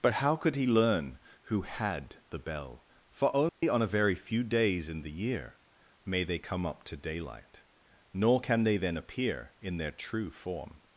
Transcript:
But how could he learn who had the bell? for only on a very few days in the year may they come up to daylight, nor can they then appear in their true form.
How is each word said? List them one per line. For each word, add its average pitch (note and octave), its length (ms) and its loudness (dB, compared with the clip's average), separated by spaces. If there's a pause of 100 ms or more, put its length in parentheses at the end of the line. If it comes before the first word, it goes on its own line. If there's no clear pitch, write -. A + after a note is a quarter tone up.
But A#2+ 120 4
how C#3+ 220 2
could D#3+ 200 0
he C#3 100 0
learn A2 540 4 (240)
who G#2 180 0
had F2 560 -4 (120)
the D#2+ 100 -8
bell? C#2 460 -8 (260)
for - 240 0
only D#3 340 0
on A#2+ 140 2
a A2+ 60 4
very G2+ 280 2
few A2+ 280 -2
days G#2+ 440 2
in D#2+ 140 -6
the D2+ 100 -8
year F2+ 460 -6 (480)
may F#2 180 0
they E2+ 160 -2
come F2+ 260 -4
up - 180 -6
to - 120 -10
daylight, D2 680 -10 (500)
nor A2+ 260 4
can A#2+ 260 2
they G#2+ 120 4
then F2 220 0
appear D#2+ 640 -4
in F2+ 160 -4
their D2+ 140 -4
true A2 380 -6
form. - 520 -10 (140)